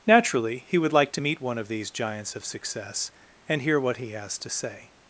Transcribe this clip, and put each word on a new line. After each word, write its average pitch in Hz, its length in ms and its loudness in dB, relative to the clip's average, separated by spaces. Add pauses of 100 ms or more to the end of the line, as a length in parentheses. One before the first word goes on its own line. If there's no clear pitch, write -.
Naturally 127 580 4
he 180 120 2
would 156 160 2
like 143 200 6
to 151 80 -4
meet 143 220 -2
one 123 160 -2
of 107 120 -6
these 107 200 -4
giants 107 460 -6
of 107 100 -10
success - 680 -8 (360)
and 151 140 0
hear 147 180 2
what 127 160 0
he 117 140 -10
has 104 300 -10
to 120 100 -12
say. 104 420 -8 (180)